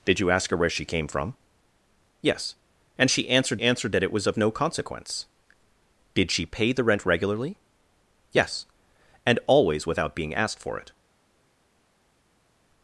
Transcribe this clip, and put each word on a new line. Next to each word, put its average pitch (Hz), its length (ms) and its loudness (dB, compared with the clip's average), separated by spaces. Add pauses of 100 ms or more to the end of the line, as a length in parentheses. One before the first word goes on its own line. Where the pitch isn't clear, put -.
"Did 95 140 2
you 90 120 2
ask 92 200 2
her 92 60 0
where 85 120 2
she - 160 -6
came 80 220 -4
from?" 80 280 -4 (840)
"Yes; - 340 -2 (420)
and 131 140 4
she 123 180 -2
answered 127 320 0
answered 117 320 0
that 95 120 2
it 90 80 -2
was 101 140 -2
of 101 100 0
no 107 140 2
consequence." - 760 -6 (880)
"Did - 180 2
she 87 140 -2
pay 113 260 -2
the 127 120 0
rent 104 220 2
regularly?" 101 500 0 (760)
"Yes; - 340 0 (600)
and 117 200 4
always 95 400 4
without 80 300 -2
being 76 180 -6
asked 107 260 -4
for 53 180 -8
it." - 140 -16 (1900)